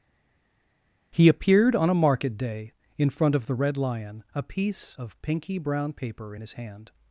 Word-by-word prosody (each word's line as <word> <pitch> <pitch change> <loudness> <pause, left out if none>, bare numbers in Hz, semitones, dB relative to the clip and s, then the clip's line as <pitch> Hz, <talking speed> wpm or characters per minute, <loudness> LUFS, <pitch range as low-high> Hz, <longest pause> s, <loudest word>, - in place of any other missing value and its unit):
He 165 -1 +8
appeared 195 - +5
on 165 -5 +2
a - - +3
market 140 -8 +2
day 110 -2 -7 0.3
in 145 -1 +3
front 145 +1 +1
of 125 -6 -3
the 135 - -3
Red 140 +3 -1
Lion, 110 -5 -5
a 145 - -3
piece 195 +4 -5
of 115 -8 -13
pinky 165 +5 -4
brown 145 -2 -3
paper 110 -6 -10
in 105 - -13
his 110 - -11
hand. 110 -2 -14
140 Hz, 175 wpm, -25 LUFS, 115-160 Hz, 0.3 s, He